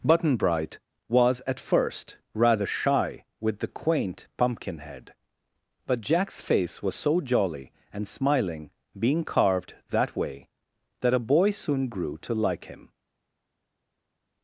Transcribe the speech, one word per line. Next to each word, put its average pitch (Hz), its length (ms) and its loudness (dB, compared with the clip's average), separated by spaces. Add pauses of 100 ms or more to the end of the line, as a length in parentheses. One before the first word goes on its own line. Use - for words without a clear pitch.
Button 151 320 4
Bright 82 440 0 (280)
was 123 380 4
at 131 140 -4
first - 580 0 (160)
rather 110 320 4
shy 98 580 0 (160)
with 110 200 -2
the 113 80 -2
quaint 127 680 -2
Pumpkinhead, 78 800 -4 (720)
but 123 160 -2
Jack's 165 400 -2
face 95 400 0
was 98 140 -2
so 165 280 0
jolly 98 520 -2 (200)
and 104 140 -4
smiling 101 640 -2 (260)
being 139 280 0
carved 95 500 0 (160)
that 117 240 0
way 71 320 -6 (540)
that 123 140 2
a 123 40 0
boy 147 320 2
soon 135 380 -2
grew 82 300 -4
to - 140 -6
like 104 340 -2
him. - 240 -16 (1500)